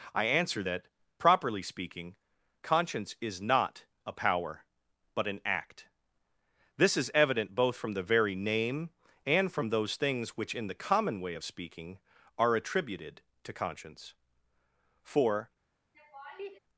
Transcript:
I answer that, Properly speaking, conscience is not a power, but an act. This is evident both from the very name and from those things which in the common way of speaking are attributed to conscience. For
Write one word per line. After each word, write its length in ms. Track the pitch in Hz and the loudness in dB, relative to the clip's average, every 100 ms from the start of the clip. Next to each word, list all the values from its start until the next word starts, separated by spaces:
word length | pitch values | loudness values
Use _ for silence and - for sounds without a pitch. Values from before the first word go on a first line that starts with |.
| - | -2
I 100 | - | 0
answer 380 | 110 147 175 117 | 2 2 0 -2
that, 260 | 90 90 _ _ _ _ | -2 -4 _ _ _ _
Properly 460 | 170 180 131 104 | 6 6 4 -4
speaking, 520 | 90 - 90 90 87 - _ _ _ _ | -6 -8 -10 -10 -12 -16 _ _ _ _
conscience 540 | - 160 170 127 101 - | 2 2 2 -4 -6 -6
is 220 | 117 90 | -6 -4
not 460 | 107 131 98 - _ _ - | 2 4 2 -4 _ _ -14
a 60 | |
power, 500 | - 107 90 82 80 _ _ _ _ _ | -2 0 2 -2 -10 _ _ _ _ _
but 120 | - 104 | -4 -4
an 140 | 98 | -4
act. 440 | 107 92 - - - _ _ _ _ _ _ _ _ - | -4 -4 -4 -20 -20 _ _ _ _ _ _ _ _ 2
This 180 | 190 | 2
is 160 | 175 120 | 4 2
evident 440 | 151 147 117 98 101 | 4 4 4 -2 0
both 180 | 123 | 0
from 160 | 120 113 | 0 -4
the 120 | 98 | -4
very 340 | 90 113 107 95 | 4 4 4 0
name 540 | 104 110 117 139 165 _ _ _ | -2 0 -2 -4 -8 _ _ _
and 260 | - 170 190 | 0 0 0
from 180 | - 113 | -2 0
those 280 | 110 107 - | 0 0 -2
things 400 | 143 127 110 - | -2 -2 -6 -6
which 180 | 107 | -6
in 140 | 131 104 | -4 -6
the 120 | 90 | -8
common 380 | - 202 202 104 | 0 2 2 -4
way 160 | 90 | -6
of 100 | 82 | -8
speaking 580 | - - 85 - 82 98 _ _ _ - | -10 -10 -12 -10 -14 -14 _ _ _ 0
are 160 | 117 113 | 2 2
attributed 680 | - 190 143 90 76 - _ _ | 2 -2 -2 -8 -10 -16 _ _
to 100 | - | -16
conscience. 600 | - 92 78 80 76 - _ _ _ _ _ _ _ _ _ | -6 -6 -6 -14 -18 -20 _ _ _ _ _ _ _ _ _
For 480 | - 147 120 104 113 _ _ _ _ _ - 277 403 381 392 - _ | 0 4 4 2 -4 _ _ _ _ _ -20 -18 -16 -12 -12 -12 _